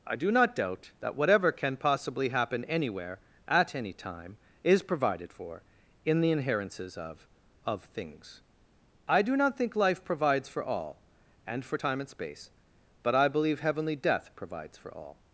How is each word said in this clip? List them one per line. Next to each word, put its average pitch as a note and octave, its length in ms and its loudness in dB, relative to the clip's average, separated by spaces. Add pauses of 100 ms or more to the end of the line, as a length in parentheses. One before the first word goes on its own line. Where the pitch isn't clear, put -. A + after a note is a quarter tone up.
I A#2 100 -4
do D3+ 160 0
not B3 240 4
doubt F#2 460 -4
that A2+ 160 -6
whatever F3+ 340 4
can C3+ 260 -4
possibly C3+ 520 0
happen A#2+ 360 -2
anywhere, G2 560 -4 (260)
at E3 280 2
any A2 180 -6
time, F2 440 -12 (260)
is F#3 200 6
provided G#2 500 -2
for E2+ 300 -12 (420)
in D#3+ 160 4
the E3 100 4
inherences G#2 680 -2
of D#2+ 300 -12 (380)
of G#2+ 180 -4
things. - 580 -12 (680)
I F3 120 6
do A#3 140 0
not C#4 220 2
think A#3+ 180 -2
Life F#3+ 300 2
provides C#3+ 420 2
for - 160 -6
all, E2+ 400 -4 (420)
and A#2+ 200 -6
for D#3 120 -4
Time C3+ 240 -2
and C#3 100 -8
Space, - 420 -12 (500)
but A#2+ 140 2
I C#3 120 6
believe D3+ 340 2
Heavenly D#3 340 0
Death C#3 400 0
provides D#2+ 420 -10
for - 160 -14
all." D2 280 -16 (120)